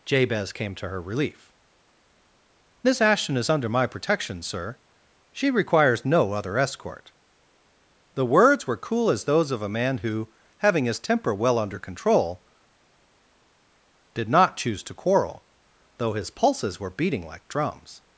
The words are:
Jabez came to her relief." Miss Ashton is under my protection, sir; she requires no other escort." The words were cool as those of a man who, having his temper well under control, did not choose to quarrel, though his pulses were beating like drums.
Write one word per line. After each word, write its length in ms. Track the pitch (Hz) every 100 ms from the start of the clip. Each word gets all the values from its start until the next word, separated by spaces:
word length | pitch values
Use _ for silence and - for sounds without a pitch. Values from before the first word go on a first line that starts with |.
Jabez 460 | - 139 123 110 95
came 240 | - 107
to 140 | 95 92
her 120 | 95
relief." 500 | 87 120 135 - _ _ _ _ _ _ _ _ _ _ _ _ _ _
Miss 180 | 254 254
Ashton 360 | 214 202 - 131
is 120 | 113
under 200 | 156 117
my 160 | 120
protection, 560 | 123 101 - 202 - 92
sir; 380 | - 92 90 127 _ _ _ _ _
she 200 | - 277
requires 540 | 247 - 165 143 117
no 280 | 131 165 107
other 240 | 101 95 110
escort." 540 | 135 - - - - _ _ _ _ _ _ _ _ _ _
The 100 | -
words 400 | 127 151 247 285
were 120 | - 113
cool 340 | - 226 220
as 140 | 120
those 260 | - 156 151
of 100 | 120
a 80 | 101
man 300 | 110 127 131
who, 340 | 117 110 110 _ _ _
having 280 | 208 175
his 140 | 120 110
temper 340 | - 226 131
well 260 | 101 120 117
under 200 | 104 95
control, 680 | - 87 214 208 87 92 _ _ _ _ _ _ _ _ _ _ _ _ _ _ _ _ _
did 140 | - 110
not 280 | 156 180 -
choose 260 | 123 98
to 100 | -
quarrel, 500 | 95 180 190 90 73 _ _ _ _ _ -
though 140 | 117
his 180 | 107 95
pulses 480 | - 254 269 110 87
were 120 | 95
beating 340 | - 180 123 82
like 200 | 73 _
drums. 540 | 143 143 - - - _